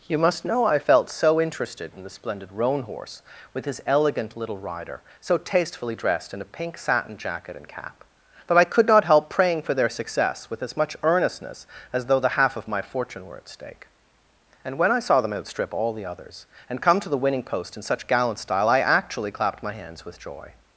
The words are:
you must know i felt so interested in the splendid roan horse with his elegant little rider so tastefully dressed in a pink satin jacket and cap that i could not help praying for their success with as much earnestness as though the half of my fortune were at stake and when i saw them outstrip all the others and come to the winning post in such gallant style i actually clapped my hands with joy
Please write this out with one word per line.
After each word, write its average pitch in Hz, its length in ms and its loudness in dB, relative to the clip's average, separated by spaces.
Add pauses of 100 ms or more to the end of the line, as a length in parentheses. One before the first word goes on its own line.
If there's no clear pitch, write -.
you 160 100 0
must 165 280 2
know 233 200 0
i 156 140 2
felt 127 300 6
so 160 300 4
interested 131 560 -4
in 95 80 -14
the 95 60 -12
splendid 98 420 -8
roan 123 320 0
horse 87 380 -10 (320)
with 127 120 -6
his 139 200 -6
elegant 139 500 2
little 113 220 -6
rider 87 440 -8 (180)
so - 180 0
tastefully 156 580 -2
dressed 95 380 -2
in 101 80 -8
a 98 100 -10
pink 170 260 -10
satin 117 400 -2
jacket 87 380 -8
and 73 120 -16
cap - 360 -14 (440)
that 170 100 6
i 175 60 10
could 214 240 4
not 214 160 8
help 151 260 6
praying 175 320 2
for 143 120 -2
their 123 160 2
success - 600 -4
with 113 120 -8
as 120 140 -10
much 151 280 -2
earnestness 165 640 0 (260)
as 123 140 -2
though 135 140 4
the 123 160 0
half 135 200 2
of 110 120 -8
my 101 140 -2
fortune 120 440 -8
were 78 100 -12
at - 120 -18
stake - 400 -18 (760)
and 135 140 -8
when 175 120 4
i 240 100 2
saw 151 200 4
them 107 140 -2
outstrip 92 400 -4
all 110 180 -2
the 107 140 -8
others - 400 -12 (240)
and 127 120 -8
come 180 180 4
to 185 100 -8
the 139 100 0
winning 135 240 0
post - 320 -6
in 107 60 -12
such - 260 -4
gallant 123 300 0
style 101 320 0
i 131 100 4
actually 117 520 0
clapped 104 300 -2
my 104 120 -6
hands 85 320 -14
with 87 120 -14
joy 71 380 -14 (240)